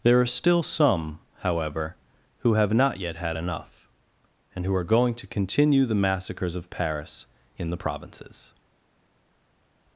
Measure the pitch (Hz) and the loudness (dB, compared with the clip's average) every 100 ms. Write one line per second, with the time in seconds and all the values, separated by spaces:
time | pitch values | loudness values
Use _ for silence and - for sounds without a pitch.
0 | 123 123 120 - 175 175 - - 147 87 | 4 4 2 0 2 2 0 2 4 4
1 | 78 78 _ _ 92 85 78 76 78 - | -2 -10 _ _ -2 -2 -2 -4 -6 -8
2 | _ _ _ _ 117 110 104 113 135 95 | _ _ _ _ 2 4 4 4 2 0
3 | 85 82 85 82 87 82 - _ _ _ | -6 -4 -4 -2 -4 -4 -8 _ _ _
4 | _ _ _ _ _ 92 90 95 85 110 | _ _ _ _ _ -6 -2 -2 2 2
5 | 123 117 104 - 95 - 151 139 123 104 | 2 -2 -6 -4 -2 2 4 4 2 2
6 | 98 92 - 92 90 87 - - 82 76 | 2 0 -6 -4 -4 -4 -8 -4 -4 -4
7 | 76 - - _ _ - 85 85 78 73 | -8 -12 -14 _ _ -8 -6 -4 -6 -8
8 | 76 - - - - _ _ _ _ _ | -12 -18 -18 -18 -20 _ _ _ _ _
9 | _ _ _ _ _ _ _ _ _ | _ _ _ _ _ _ _ _ _